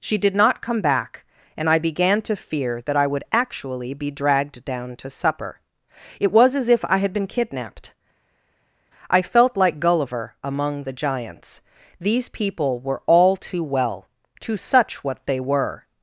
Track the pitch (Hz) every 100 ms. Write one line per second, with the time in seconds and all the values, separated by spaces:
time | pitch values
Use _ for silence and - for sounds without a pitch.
0 | - 208 202 190 220 - - 233 165 131
1 | 117 - _ _ _ - 160 160 165 151
2 | 180 208 214 208 - 151 127 120 135 143
3 | 143 143 - 226 254 - 135 127 123 139
4 | 143 143 143 139 143 127 - 123 123 123
5 | 143 - 165 - 98 - _ _ _ -
6 | - - 196 208 254 269 233 240 - 190
7 | 196 196 196 - 226 135 113 - - _
8 | _ _ _ _ _ _ _ _ _ _
9 | - 185 180 240 247 202 185 156 170 175
10 | 135 123 110 _ 139 139 147 143 139 127
11 | 147 135 113 87 - - _ _ _ _
12 | 185 240 240 - 202 190 143 123 135 135
13 | - 170 185 190 - 175 151 135 123 98
14 | _ _ _ _ - 214 - 262 220 -
15 | 139 131 - 131 131 139 117 76 _ _